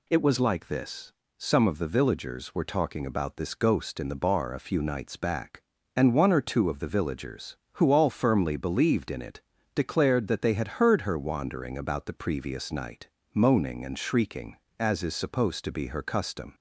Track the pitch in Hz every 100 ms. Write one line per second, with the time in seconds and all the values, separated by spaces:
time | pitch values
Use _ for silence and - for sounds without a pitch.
0 | _ 165 143 123 123 90 - 71 - -
1 | - _ _ _ - 143 110 76 80 104
2 | 139 76 65 62 - 90 80 98 82 80
3 | 67 73 71 - 80 - 113 95 - -
4 | 71 69 87 95 64 65 - 85 76 71
5 | - - 87 78 - - _ _ _ -
6 | 131 120 196 165 - 123 90 73 80 101
7 | 78 65 62 52 - - _ - 147 147
8 | 147 - 120 107 82 71 87 95 160 107
9 | 65 65 57 - _ _ _ - 139 165
10 | 139 127 110 113 117 95 92 - 233 208
11 | 98 80 71 76 65 64 64 67 71 73
12 | - - - 73 67 65 - 76 60 57
13 | - _ _ 104 120 120 67 62 65 65
14 | - 123 110 67 57 - _ _ 113 95
15 | 85 - - - 107 - - 78 65 73
16 | - 107 - - - -